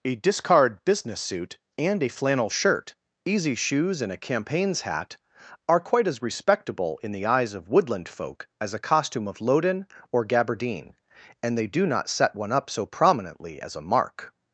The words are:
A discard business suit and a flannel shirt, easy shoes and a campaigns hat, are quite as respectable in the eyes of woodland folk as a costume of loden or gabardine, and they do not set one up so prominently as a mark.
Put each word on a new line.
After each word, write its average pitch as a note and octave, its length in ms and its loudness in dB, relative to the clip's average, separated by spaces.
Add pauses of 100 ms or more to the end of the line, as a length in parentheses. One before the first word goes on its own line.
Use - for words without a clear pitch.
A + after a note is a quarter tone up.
A B2+ 120 -2
discard C#3 680 4
business C#3+ 380 0
suit F2+ 380 -6 (180)
and F3+ 240 0
a C3+ 60 0
flannel C3 420 0
shirt, - 460 0 (280)
easy E3+ 300 0
shoes D3+ 480 -2
and G2+ 100 -4
a F2 60 -8
campaigns D3+ 640 -2
hat, E2 340 -6 (540)
are E3+ 100 6
quite A3 280 2
as B2+ 160 -2
respectable G#2 800 0
in G#2 80 -6
the G2+ 160 -4
eyes A#2+ 260 2
of F2+ 160 -12
woodland A#2 400 2
folk - 380 -10 (120)
as G2+ 140 -4
a G#2+ 60 -6
costume C#3 480 0
of F#2+ 120 -8
loden E3 460 0 (260)
or A#2+ 140 2
gabardine, A2+ 680 -2 (480)
and A#2+ 120 0
they A2+ 120 0
do D3+ 180 0
not B2+ 240 -2
set - 260 0
one G#2 200 -4
up C3+ 160 0
so G#2+ 160 -4
prominently G2 760 0
as - 140 -12
a D2+ 60 -8
mark. - 520 -2 (200)